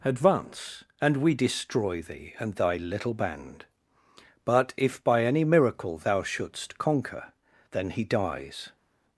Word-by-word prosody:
Advance, 135 +9 +1 0.2
and 145 0 +4
we 160 +3 +4
destroy 110 - -1
thee - - -14
and 110 -3 -5
thy 85 -1 +1
little 100 +7 -4
band; 90 -10 -7 0.8
but 125 +2 +4
if 135 0 0
by 115 -1 +4
any 150 +6 +3
miracle 140 - +3
thou 95 +4 +1
shouldst - - -6
conquer, 150 -5 -2 0.4
then - - -3
he - - -3
dies. 70 +1 -3
120 Hz, 130 wpm, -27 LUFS, 95-135 Hz, 0.8 s, and